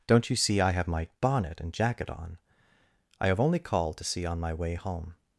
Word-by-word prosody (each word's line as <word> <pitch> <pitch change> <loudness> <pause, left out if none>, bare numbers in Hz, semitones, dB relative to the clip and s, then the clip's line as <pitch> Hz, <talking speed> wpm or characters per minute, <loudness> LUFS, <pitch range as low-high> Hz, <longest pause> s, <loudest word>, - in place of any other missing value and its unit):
"Don't 115 -1 +6
you 130 - +1
see 105 -2 +4
I 95 0 +5
have 90 0 -1
my 80 -1 -2
bonnet 110 -11 +1
and 85 0 -8
jacket 115 +1 -1
on? 85 +1 -11 0.8
I - - +2
have 95 -1 +3
only 170 +3 +4
called 80 - -1
to - - -12
see 90 - -2
on 85 0 -3
my 85 -1 -3
way 85 +1 -4
home. 85 -2 -7
90 Hz, 225 wpm, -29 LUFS, 85-110 Hz, 0.8 s, Don't